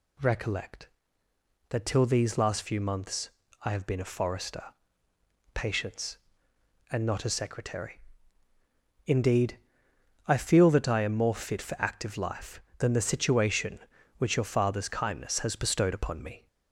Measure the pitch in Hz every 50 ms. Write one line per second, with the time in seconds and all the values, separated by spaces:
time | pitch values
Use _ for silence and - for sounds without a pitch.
0 | _ _ _ - 139 127 113 - - 113 101 90 - - - - - _ _ _
1 | _ _ _ _ _ _ _ _ _ _ _ _ _ _ - 117 107 - - 131
2 | 131 120 131 123 120 113 - - 110 107 104 - - - 110 104 101 101 98 95
3 | 95 - - - - - _ _ _ _ _ _ - 110 104 98 95 - 98 92
4 | 92 - - - 101 90 92 90 - - - - - - _ _ _ _ _ _
5 | _ _ _ _ _ _ _ _ _ _ _ - - 107 95 - - 98 - -
6 | - - - _ _ _ _ _ _ _ _ _ _ _ _ _ _ _ - 117
7 | 113 113 107 98 - 117 - - 110 - - - - - - 92 - - - -
8 | - - - _ _ - _ _ _ _ _ _ _ _ _ _ _ _ _ _
9 | _ - 143 131 120 131 120 120 123 - - - _ _ _ _ _ _ _ _
10 | _ _ _ _ _ - 147 120 - - 160 165 175 170 147 143 - 127 117 110
11 | 107 104 107 110 117 117 110 - - - 110 98 - - - - 107 98 - -
12 | - 107 104 107 92 87 - - - - - - - _ - - - 123 120 120
13 | - - - - - - 127 120 107 107 - - - - - - - _ _ -
14 | _ _ _ - 120 113 - - 107 - - 117 101 98 104 101 95 - - -
15 | 117 110 92 - - - - - - 113 - - - - - - 104 92 90 -
16 | - - 82 78 76 80 - - _ _ _ _ _ _